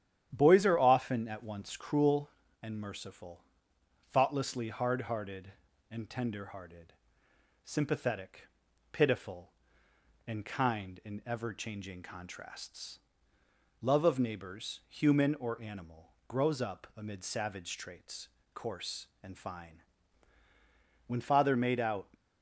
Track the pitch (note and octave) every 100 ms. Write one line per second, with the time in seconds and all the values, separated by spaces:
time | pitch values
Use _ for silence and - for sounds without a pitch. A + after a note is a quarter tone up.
0 | _ _ _ A2 D3 F#3+ G3 E3+ B2+ B2+
1 | - B2 A2+ G#2+ A2 G2+ F#2+ - - D3
2 | D3 C#3+ D3 _ _ _ A2+ G#2+ G#2 F#2
3 | G2+ - F2+ E2+ _ _ _ _ _ _
4 | _ C3 C3+ C#3+ B2+ B2+ A2+ - B2 B2+
5 | A#2 A2+ G2 F#2+ F#2+ - _ _ _ A2+
6 | G#2+ - B2 G#2 G2 G2 F2 E2+ E2 _
7 | _ _ _ _ _ _ - - C#3+ C#3+
8 | B2 G2+ F#2+ - - _ _ _ _ -
9 | C#3+ B2 - F2 F2+ _ _ _ _ _
10 | _ _ - A2 G2 - B2+ A2 F#2+ F#2
11 | G#2+ G#2 A#2+ A#2 A#2 G#2 - G2+ F#2+ F2+
12 | F2 F2+ F2+ - - - - - - -
13 | _ _ _ _ _ _ _ _ A#2 D3
14 | E3 C3 A#2 G#2 F#2 G2+ - - _ -
15 | D3 C#3+ C#3+ D3+ A#2+ A#2 A2 G2 E2 D#2+
16 | E2 _ _ B2 D3+ C#3 A2 F#2 - -
17 | G#2+ G2 - A#2+ G#2+ F#2+ F2 - - F2
18 | - - - _ _ - A#2+ F2+ - -
19 | - _ F#2+ F2+ F#2+ F2 E2+ E2 _ _
20 | _ _ _ _ _ _ _ _ _ _
21 | - A#2+ - C#3+ C#3 B2+ B2 A#2+ A2+ G#2
22 | - _ _ _